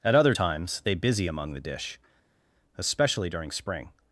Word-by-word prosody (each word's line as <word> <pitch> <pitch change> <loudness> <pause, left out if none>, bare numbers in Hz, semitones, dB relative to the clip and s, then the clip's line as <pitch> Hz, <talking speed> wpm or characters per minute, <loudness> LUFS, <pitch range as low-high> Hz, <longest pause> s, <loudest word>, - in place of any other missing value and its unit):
At 115 - +5
other 145 -2 +9
times 90 -5 0
they 100 -3 +3
busy 105 -1 +2
among 75 -2 -5
the 70 - -8
dish, - - -7 0.8
especially 140 -11 +2
during 80 -3 -6
spring. - - -6
90 Hz, 160 wpm, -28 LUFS, 80-115 Hz, 0.8 s, other